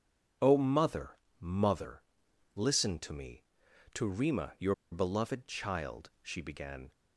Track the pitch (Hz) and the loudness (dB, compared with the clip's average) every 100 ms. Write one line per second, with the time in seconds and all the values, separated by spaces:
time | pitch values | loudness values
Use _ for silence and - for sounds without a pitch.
0 | _ _ _ _ 131 143 135 143 156 - | _ _ _ _ 6 8 6 4 2 0
1 | 78 - _ _ 85 95 104 85 62 62 | -8 -16 _ _ -4 2 2 2 -4 -14
2 | _ _ _ _ _ 98 117 143 107 80 | _ _ _ _ _ -2 0 2 0 -4
3 | - 73 65 60 _ _ _ - - - | -6 -10 -10 -14 _ _ _ -20 -16 -4
4 | 110 95 151 120 67 - 92 98 _ 85 | -4 0 0 0 -4 -2 -2 -2 _ -2
5 | 92 104 117 123 - - 107 90 69 57 | 0 0 -2 -6 -8 -8 -4 -4 -6 -10
6 | - _ - - 71 71 71 69 64 _ | -16 _ -12 -10 -10 -10 -12 -12 -14 _
7 | _ | _